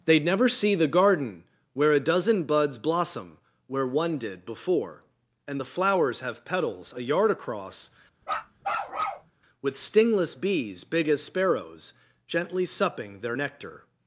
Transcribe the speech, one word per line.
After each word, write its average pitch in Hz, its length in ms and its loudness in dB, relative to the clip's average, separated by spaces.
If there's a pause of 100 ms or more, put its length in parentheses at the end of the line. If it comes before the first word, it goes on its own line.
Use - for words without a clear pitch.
"They'd 160 200 6
never 196 240 4
see 208 240 2
the 160 140 4
garden 139 560 2 (300)
where 151 180 4
a 147 80 4
dozen 175 440 2
buds 147 360 0
blossom 127 580 -2 (300)
where 135 200 -2
one 156 300 0
did 95 280 -8
before, 110 580 -4 (440)
and 139 140 -6
the 135 60 -6
flowers 175 560 0
have 123 240 -8
petals 123 520 -4
a 127 60 -8
yard 180 300 2
across, 104 580 -8 (1700)
with 135 160 -2
stingless 214 560 4
bees 123 500 -2
big 160 240 0
as 147 140 2
sparrows 107 720 -2 (320)
gently 180 400 -2
supping 107 540 -4
their 120 180 -4
nectar. 127 500 -8 (220)